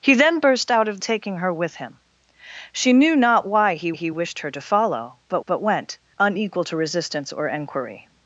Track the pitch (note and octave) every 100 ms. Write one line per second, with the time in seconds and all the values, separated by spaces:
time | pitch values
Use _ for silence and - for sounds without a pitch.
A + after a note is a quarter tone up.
0 | - B3+ D4+ E4 C#4+ B3+ - A#3 G#3+ G3+
1 | - A3 G#3 F3+ F#3 E3 E3+ - B2+ -
2 | _ _ _ _ - - - - B3+ B3+
3 | D#4 D#4 A#3+ A3+ F#3+ G#3+ G#3 D#3+ E3+ D#3
4 | E3 D#3+ E3+ - D3 C#3 - G3+ G#3+ B2
5 | A#2+ - _ F3+ - B2 G#3 F3 G#2 -
6 | _ - G3+ F#3+ G#3 F3+ E3 D#3+ D#3+ F3
7 | D#3 D3+ C#3 - D3 D3 C#3+ C#3 A#2+ G2
8 | _ _